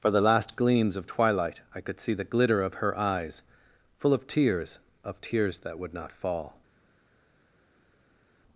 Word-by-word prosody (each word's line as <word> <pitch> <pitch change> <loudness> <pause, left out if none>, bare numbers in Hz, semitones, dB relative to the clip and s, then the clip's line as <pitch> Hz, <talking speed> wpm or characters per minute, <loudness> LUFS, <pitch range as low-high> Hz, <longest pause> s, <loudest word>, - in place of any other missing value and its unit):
For - - +4
the 105 0 +4
last 110 +1 +4
gleams 120 -5 +3
of 95 - -8
twilight 100 -8 +1 0.2
I - - -9
could - - -8
see 115 - -1
the 100 -1 -4
glitter 115 0 +3
of 95 - -3
her 100 -2 -1
eyes, 95 -6 -2 0.5
full 145 - +3
of 135 +1 -1
tears 125 - +1 0.2
of - - -10
tears 100 -7 -1
that - - -10
would 90 -1 -9
not 85 -1 -10
fall. 85 -5 -6
105 Hz, 160 wpm, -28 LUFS, 90-115 Hz, 0.5 s, For